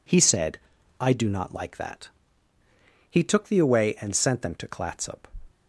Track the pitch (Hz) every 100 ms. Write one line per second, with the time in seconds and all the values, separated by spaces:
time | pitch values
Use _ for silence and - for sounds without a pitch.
0 | - 180 - 98 78 - _ _ _ _
1 | 127 120 110 98 92 - 90 - - -
2 | - _ _ _ _ _ _ _ _ _
3 | _ 180 165 208 - 202 147 117 107 -
4 | 104 - 139 123 92 85 - - 87 -
5 | - - - - - _